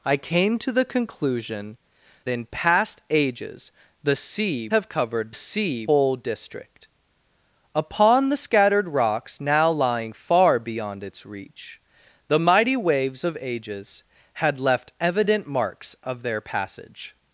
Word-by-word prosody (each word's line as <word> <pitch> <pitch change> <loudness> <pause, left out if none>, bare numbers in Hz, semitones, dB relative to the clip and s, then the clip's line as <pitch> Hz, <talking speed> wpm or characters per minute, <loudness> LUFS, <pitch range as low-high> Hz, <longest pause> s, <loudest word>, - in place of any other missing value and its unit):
I 140 +1 +2
came 180 +10 +1
to 260 - -1
the 255 +1 +2
conclusion 120 - -4 0.5
in 120 -2 -4
past 175 - +2
ages 140 -6 -2 0.3
the 140 -1 +2
sea 150 - +1
have 220 -3 +1
covered 115 -2 -3
sea 155 - +1
whole 140 -3 +3
district. 125 - -8 0.9
Upon 220 - +4
the 290 - +1
scattered 205 -6 +4
rocks, 115 -6 -1
now 150 +3 +3
lying 120 -7 -1
far 175 +8 +4
beyond 110 -4 -8
its 95 - -10
reach, 100 -1 -15 0.5
the 150 +1 +3
mighty 205 +10 +5
waves 135 - -1
of 170 -3 -3
ages 110 -6 -7 0.3
had 150 -4 -1
left 130 -2 0
evident 205 +4 +1
marks 140 -3 -3
of 125 -1 -8
their 115 -3 -3
passage. - - -7
140 Hz, 130 wpm, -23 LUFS, 120-185 Hz, 0.9 s, mighty